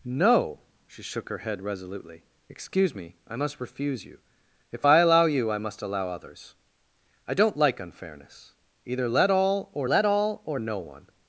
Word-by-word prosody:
No!" 175 - +2 0.3
she - - -17
shook - - -7
her - - -6
head 105 -3 -6
resolutely. 95 -4 -9 0.2
"Excuse 190 -5 -1
me, 85 -3 -13
I 115 - -9
must 145 +1 -4
refuse 135 0 -5
you. - - -19 0.5
If 145 - -1
I 150 +3 +9
allow 165 -1 +7
you 130 -8 0
I 105 - -1
must 110 0 -8
allow 100 -2 -3
others. 90 -1 -12 0.7
I - - -2
don't 205 -4 +3
like 145 -9 +2
unfairness. 80 -5 -15 0.3
Either 125 -1 -3
let 160 +11 +4
all 195 +1 +1
or 135 -3 -3
let 140 - +3
all 210 +1 +1
or 145 -4 -4
no 110 -2 -4
one." 75 -6 -13
125 Hz, 175 wpm, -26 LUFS, -, 0.7 s, I